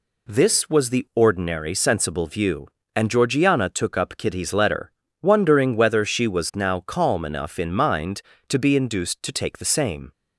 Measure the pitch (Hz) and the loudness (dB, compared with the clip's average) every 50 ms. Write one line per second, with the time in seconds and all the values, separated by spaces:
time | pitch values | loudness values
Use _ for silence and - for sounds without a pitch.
0 | _ _ _ _ _ - 104 120 165 226 - - - _ 156 151 131 117 123 127 | _ _ _ _ _ -4 2 2 2 4 2 0 -2 _ 2 2 2 2 -2 -4
1 | - _ _ 117 113 110 98 90 87 85 82 78 78 78 92 - - 139 120 101 | -4 _ _ 4 4 6 4 2 -2 -4 -4 -4 -4 -6 -4 -2 0 0 0 0
2 | - - 80 90 85 76 - 104 104 95 80 71 69 - _ _ _ _ _ 110 | -2 -4 -2 -4 -4 -4 -2 -2 0 0 0 -2 -8 -16 _ _ _ _ _ -2
3 | 110 107 117 120 120 120 120 143 170 190 180 131 98 90 _ - 120 101 - 95 | -2 2 2 2 2 2 2 2 2 2 2 2 0 -2 _ -4 -4 -2 -2 -2
4 | 87 - - - - 110 92 92 87 - - 101 104 95 80 - - - _ _ | -4 -4 -6 -6 -6 -4 -4 -4 -6 -2 0 0 2 2 0 -2 -6 -12 _ _
5 | _ _ _ _ - 180 214 214 196 156 151 139 135 131 117 107 113 110 110 107 | _ _ _ _ 2 2 4 4 6 4 4 4 4 2 2 2 2 4 4 0
6 | 107 - - - 120 113 90 87 82 - - 101 98 95 92 92 - - - 180 | 0 0 -2 -2 -2 0 0 -2 -2 -2 -4 -2 -2 -2 -2 -4 -6 -6 -4 0
7 | 170 139 107 87 82 76 76 71 71 - - - 85 85 90 107 143 147 101 78 | 0 0 0 -2 -4 -6 -6 -6 -8 -8 -6 -6 -4 -2 0 0 0 0 0 -2
8 | 78 92 98 - _ _ _ _ _ _ - 131 127 143 143 139 131 120 - 117 | -4 -6 -8 -8 _ _ _ _ _ _ -4 0 2 2 2 2 0 -2 -2 -4
9 | 110 - - _ - - - - 95 76 - - - - - 160 143 110 80 71 | -4 -4 -8 _ -10 -10 -8 -6 -6 -6 -8 -6 -4 -2 -2 0 -2 -2 -4 -8
10 | 67 69 _ _ _ _ _ | -12 -16 _ _ _ _ _